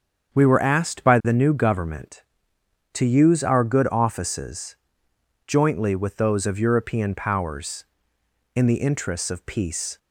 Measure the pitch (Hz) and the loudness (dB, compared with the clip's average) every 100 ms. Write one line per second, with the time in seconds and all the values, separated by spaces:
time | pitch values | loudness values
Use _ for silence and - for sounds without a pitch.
0 | _ _ _ 135 139 131 135 147 170 - | _ _ _ 4 4 4 2 0 -2 0
1 | 131 120 117 120 143 143 113 95 82 76 | 4 4 4 2 2 2 0 0 -4 -8
2 | - - _ _ _ _ _ _ _ - | -14 -20 _ _ _ _ _ _ _ -4
3 | 123 127 156 165 - 131 117 131 127 113 | 0 4 4 4 2 0 2 2 2 0
4 | 113 - 87 - 65 - - - _ _ | 0 -2 -8 -8 -10 -12 -16 -18 _ _
5 | _ _ _ _ - 147 151 85 107 95 | _ _ _ _ -2 2 2 0 -2 -2
6 | 98 - 110 104 101 98 113 117 - 117 | -4 -2 0 0 -2 -2 0 0 -2 -4
7 | 101 95 110 98 85 71 - - _ _ | -4 -4 -4 -4 -4 -8 -12 -14 _ _
8 | _ _ _ _ _ 123 123 117 139 143 | _ _ _ _ _ 0 2 2 -2 -4
9 | - 85 - 90 - - 87 - - - | -6 -6 -6 -8 -6 -6 -4 -6 -10 -12
10 | _ | _